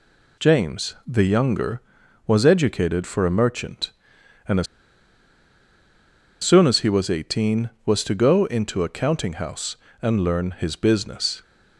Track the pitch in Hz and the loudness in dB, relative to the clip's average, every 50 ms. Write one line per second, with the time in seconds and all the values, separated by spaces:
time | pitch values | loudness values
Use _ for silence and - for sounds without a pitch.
0 | _ _ _ _ _ _ _ _ - 151 160 135 92 73 65 - - - - - | _ _ _ _ _ _ _ _ 2 4 4 4 0 -4 -6 -8 -10 -12 -12 -14
1 | _ - 123 117 98 95 101 113 135 135 104 - 64 - 113 120 _ _ _ _ | _ -4 0 0 2 2 2 2 2 0 0 -2 -2 -4 -6 -8 _ _ _ _
2 | _ _ _ _ _ - 110 104 113 151 190 180 151 110 - - 92 82 87 90 | _ _ _ _ _ 0 2 4 6 6 4 4 2 -2 0 -2 -2 0 0 -4
3 | 87 - - 107 95 87 87 101 120 120 - - - - - _ - - _ _ | -4 -4 -2 0 0 0 2 2 0 0 -2 -6 -12 -12 -10 _ -12 -12 _ _
4 | _ _ _ _ _ _ _ _ _ - 104 92 87 - _ _ _ _ _ _ | _ _ _ _ _ _ _ _ _ -2 -2 -2 -2 -4 _ _ _ _ _ _
5 | _ _ _ _ _ _ _ _ _ _ _ _ _ _ _ _ _ _ _ _ | _ _ _ _ _ _ _ _ _ _ _ _ _ _ _ _ _ _ _ _
6 | _ _ _ _ _ _ _ _ - - 170 185 180 139 107 - - 110 98 98 | _ _ _ _ _ _ _ _ 0 6 6 6 6 6 2 2 0 2 0 0
7 | 95 - 92 80 78 _ - 113 110 107 110 110 117 117 _ _ _ - 107 101 | 0 0 -4 -4 -4 _ -4 -2 -2 0 0 -2 -4 -6 _ _ _ -2 -2 0
8 | - - 107 95 117 135 175 196 190 - 120 113 104 - - 98 85 82 - - | 0 -4 -2 2 2 2 4 2 0 -2 -2 -4 -4 -4 -4 -4 -4 -4 -4 -4
9 | - 139 165 156 - 95 78 - 85 71 - - - - - _ _ - _ _ | -2 -2 -2 -2 -4 -8 -6 -8 -8 -10 -8 -10 -10 -10 -12 _ _ -20 _ _
10 | - 113 113 104 90 87 85 87 90 90 87 - - 82 78 _ - 110 113 101 | -4 -2 0 0 0 0 0 -2 -2 -4 -6 -6 -6 -6 -6 _ 2 2 2 2
11 | 104 - 64 - - - - - _ _ _ _ _ _ _ | -2 -10 -10 -8 -8 -8 -8 -10 _ _ _ _ _ _ _